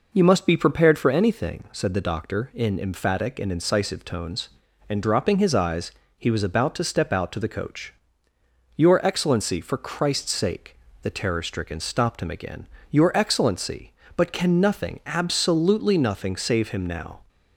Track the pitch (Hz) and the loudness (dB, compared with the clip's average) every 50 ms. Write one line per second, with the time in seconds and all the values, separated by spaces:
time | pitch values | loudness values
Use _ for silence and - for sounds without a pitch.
0 | _ _ _ 196 175 175 190 180 - - 170 160 - - 139 165 165 160 156 - | _ _ _ 6 6 6 6 6 4 2 2 4 2 0 2 6 6 6 6 6
1 | - 139 127 165 214 233 202 - - 85 - - - - - - - 101 92 98 | 2 2 2 4 2 2 2 0 -6 -6 -6 -10 -14 -16 -10 -4 -4 -2 -2 0
2 | - 90 82 80 - - 98 101 127 135 - - 117 107 98 - - 95 87 - | -2 -2 -4 -4 -6 -4 -4 -4 -4 -6 -4 -2 -2 -2 0 -2 -4 -6 -6 -2
3 | - 101 95 - 95 123 - - 98 98 90 87 - - 113 104 98 - 95 90 | -2 -2 -2 0 -4 -6 -6 -6 -4 -4 -4 -4 -2 0 0 0 0 -2 -8 -10
4 | - - 90 87 85 82 85 - - - _ _ _ _ _ _ _ - 104 104 | -8 -10 -8 -8 -8 -8 -8 -8 -10 -12 _ _ _ _ _ _ _ -6 -4 -2
5 | 95 110 107 123 - 196 202 190 208 190 135 101 90 85 82 85 - - _ _ | 0 2 2 2 2 2 2 2 2 2 2 2 2 2 -2 -4 -6 -8 _ _
6 | _ _ _ _ - 120 113 107 101 92 85 110 127 160 - - 175 - - 165 | _ _ _ _ -2 0 0 0 -2 0 2 2 0 0 -2 -4 -6 -2 0 -2
7 | 156 - - 92 90 - - 107 104 107 - 95 92 - - - - - _ _ | 0 0 0 -2 -2 -4 -4 -6 -6 -4 -6 -6 -8 -8 -10 -14 -16 -16 _ _
8 | _ _ _ _ _ _ _ _ _ _ _ _ _ _ _ - 151 175 185 - | _ _ _ _ _ _ _ _ _ _ _ _ _ _ _ 4 6 6 6 6
9 | - 190 - - - 165 131 107 - - 95 82 - - 135 - - - - - | 2 0 -2 0 0 2 2 2 2 -2 -4 -4 -4 -6 -8 -8 -6 -12 -4 -2
10 | 147 143 135 - - - - - - 92 - - _ - _ _ _ - - - | -2 0 0 -2 -4 -4 -4 -2 -2 -2 -4 -6 _ -20 _ _ _ -20 -20 -8
11 | - - - - - 95 87 82 82 - - 85 80 - 78 82 - - - - | -8 -8 -6 -4 -4 -2 -2 -2 -6 -6 -8 -8 -8 -8 -8 -8 -8 -4 -2 0
12 | 120 117 - - - 82 80 - - - - - - - - - - _ - 143 | 0 0 -2 -6 -8 -8 -8 -10 -12 -14 -12 -14 -16 -18 -20 -20 -12 _ 2 4
13 | 160 180 - 196 214 - - - 180 117 90 - - - 80 - - - _ _ | 4 4 4 0 0 0 0 2 2 0 0 -2 -6 -8 -8 -10 -14 -20 _ _
14 | _ - - - 175 - - - 175 180 175 175 190 208 202 - - 87 - - | _ -10 -2 -2 -2 -2 0 -2 2 2 4 4 4 2 0 -2 -6 -8 -8 -12
15 | _ - 151 165 180 175 - - - - 170 160 165 185 208 220 - 208 202 175 | _ -6 -6 -4 -4 -2 -2 0 0 2 2 2 4 2 2 2 2 0 2 2
16 | 131 110 101 - - 95 92 - - - 120 113 110 - - 98 90 87 85 82 | 2 0 0 -2 -4 -6 -6 -4 -2 0 0 0 0 -2 -4 -6 -4 -4 -6 -8
17 | 78 85 90 - - _ _ _ _ _ _ | -10 -12 -16 -18 -20 _ _ _ _ _ _